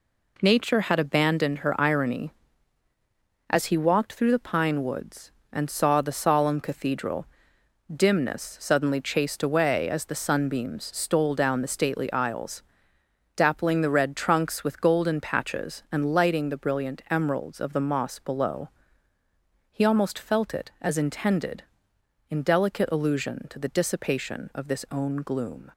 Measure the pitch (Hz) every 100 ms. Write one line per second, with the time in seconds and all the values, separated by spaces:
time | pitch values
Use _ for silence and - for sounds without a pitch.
0 | _ _ _ _ 190 240 - 233 190 165
1 | 147 151 156 160 147 143 147 - 147 147
2 | 131 120 151 _ _ _ _ _ _ _
3 | _ _ _ _ _ 170 - 165 160 190
4 | 220 - 233 247 - 165 160 147 127 -
5 | - - - _ _ - 147 - 151 147
6 | 147 - 170 151 147 147 - 139 135 135
7 | 92 82 - _ _ _ _ _ - 156
8 | 196 196 127 - - - - 143 143 139
9 | - 160 143 - 143 160 156 110 82 156
10 | - 160 - 143 139 131 120 - - -
11 | - 160 151 143 135 131 127 - 139 -
12 | 131 131 123 110 - - _ _ _ _
13 | _ _ _ - 151 156 165 165 156 143
14 | 135 143 - 165 160 - 151 - 170 170
15 | 170 156 - 123 - - - - _ 151
16 | 143 165 175 160 147 143 143 139 135 135
17 | - 160 156 135 - - 147 143 143 139
18 | 123 - - 135 120 65 147 _ _ _
19 | _ _ _ _ _ _ _ - 214 220
20 | 196 - - 214 214 - - _ 175 156
21 | 147 - 208 185 - - _ _ _ _
22 | _ _ _ 151 143 170 202 - 202 156
23 | 151 143 - 120 - - 139 - 175 185
24 | - 135 - - - - 143 131 - 139
25 | 139 139 143 135 110 67 65